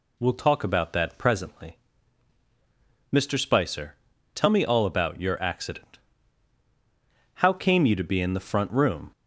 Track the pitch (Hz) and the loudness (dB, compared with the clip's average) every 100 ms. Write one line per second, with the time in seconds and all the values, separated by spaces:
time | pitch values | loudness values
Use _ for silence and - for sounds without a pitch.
0 | _ _ 123 123 147 147 95 90 - 87 | _ _ -2 2 2 2 0 0 0 -2
1 | 82 - 123 104 82 - 82 - _ _ | -2 0 0 0 -4 -14 -18 -18 _ _
2 | _ _ _ _ _ _ _ _ _ _ | _ _ _ _ _ _ _ _ _ _
3 | _ 139 - 135 - - 87 - 73 _ | _ -2 0 -4 0 0 0 -8 -12 _
4 | _ _ _ - 208 214 156 117 101 92 | _ _ _ -2 2 2 2 2 2 0
5 | 82 - 92 90 90 - - - _ - | -4 -2 -4 -2 -4 -6 -10 -12 _ -20
6 | _ _ _ _ _ _ _ _ _ _ | _ _ _ _ _ _ _ _ _ _
7 | _ _ _ - 180 190 - 185 135 95 | _ _ _ 0 0 2 2 4 4 2
8 | 90 95 90 95 - 104 104 123 143 78 | 0 -2 -2 -4 -2 -2 0 0 0 -2
9 | 73 _ | -12 _